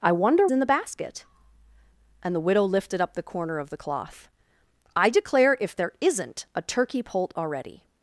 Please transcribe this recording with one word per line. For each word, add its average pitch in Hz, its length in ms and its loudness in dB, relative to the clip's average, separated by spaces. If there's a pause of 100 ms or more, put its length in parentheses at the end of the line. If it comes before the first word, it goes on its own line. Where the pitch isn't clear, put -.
"I 175 80 4
wonder 254 400 4
in 262 80 2
the 262 60 2
basket." - 600 -4 (960)
And 180 120 -2
the 160 60 0
widow 196 240 2
lifted 190 360 0
up - 140 -2
the 175 80 -6
corner 165 360 -6
of 143 100 -8
the 156 80 -10
cloth. - 520 -10 (680)
"I 185 140 4
declare 269 520 2
if 196 140 -6
there 175 260 -4
isn't 202 540 -2
a 170 60 -2
turkey 247 420 -2
poult 185 340 -4
already." 151 460 -8 (200)